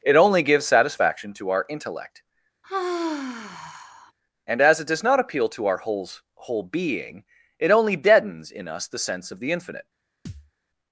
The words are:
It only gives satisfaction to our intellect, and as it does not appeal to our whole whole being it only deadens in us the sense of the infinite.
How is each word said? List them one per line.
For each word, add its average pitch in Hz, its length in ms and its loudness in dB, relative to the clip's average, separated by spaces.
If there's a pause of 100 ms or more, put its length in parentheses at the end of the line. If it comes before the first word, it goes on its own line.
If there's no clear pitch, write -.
It 139 120 4
only 180 260 6
gives 143 240 2
satisfaction 107 680 2
to 98 140 -6
our 95 200 0
intellect, - 540 -12 (2250)
and 120 140 -2
as 156 200 6
it 143 60 -10
does 160 160 -4
not 262 180 2
appeal 143 280 -2
to 107 180 -4
our 92 120 0
whole 101 300 -6 (320)
whole 110 220 -6
being 92 600 -6 (340)
it 165 140 2
only 214 240 4
deadens 127 560 2
in 92 160 -12
us 85 180 -8
the 120 120 -10
sense 90 340 -8
of 95 80 -16
the 131 100 -6
infinite. - 340 -8 (1080)